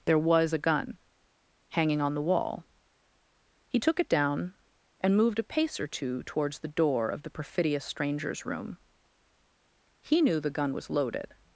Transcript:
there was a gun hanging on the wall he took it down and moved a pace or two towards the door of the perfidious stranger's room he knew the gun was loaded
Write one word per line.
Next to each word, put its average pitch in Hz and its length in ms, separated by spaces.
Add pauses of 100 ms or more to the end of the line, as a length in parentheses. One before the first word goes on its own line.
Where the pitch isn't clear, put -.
there 160 140
was 165 340
a 156 40
gun 151 400 (720)
hanging 156 320
on 143 140
the 147 60
wall 151 440 (1000)
he - 120
took 320 200
it 349 100
down 147 440 (460)
and 196 180
moved 214 220
a 220 40
pace - 360
or 147 80
two 127 360
towards 143 360
the - 80
door 139 420
of 151 140
the 156 60
perfidious 147 560
stranger's 147 600
room 90 320 (1200)
he 330 200
knew 180 180
the 147 100
gun 143 240
was - 160
loaded 143 440 (220)